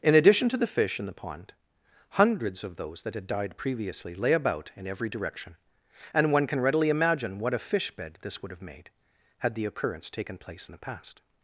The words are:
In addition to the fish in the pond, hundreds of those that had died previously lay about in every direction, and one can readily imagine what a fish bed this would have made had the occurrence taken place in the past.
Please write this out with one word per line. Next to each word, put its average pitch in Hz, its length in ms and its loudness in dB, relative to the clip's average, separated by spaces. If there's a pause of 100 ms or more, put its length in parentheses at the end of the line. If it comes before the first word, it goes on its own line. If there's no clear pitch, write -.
In 156 120 8
addition 196 340 8
to 262 80 0
the 240 100 0
fish - 320 0
in 107 60 -4
the 95 80 -8
pond, 82 400 -12 (580)
hundreds 165 520 2
of 92 120 -8
those 82 280 -10
that 104 100 -6
had 95 140 -10
died 101 300 -4
previously 101 600 -6
lay 120 180 2
about 117 440 -2
in 95 100 -8
every 98 220 -4
direction, 95 480 -8 (560)
and 151 180 4
one 143 140 4
can 139 140 -2
readily 151 300 4
imagine 147 500 0
what 120 140 0
a 120 60 -2
fish - 320 -2
bed 82 300 -12
this - 200 -4
would 87 100 -10
have 87 100 -12
made 76 300 -14 (480)
had 117 160 0
the 110 100 -2
occurrence 98 440 -4
taken 95 280 -6
place - 300 -14
in - 60 -16
the 85 60 -16
past. - 440 -12 (220)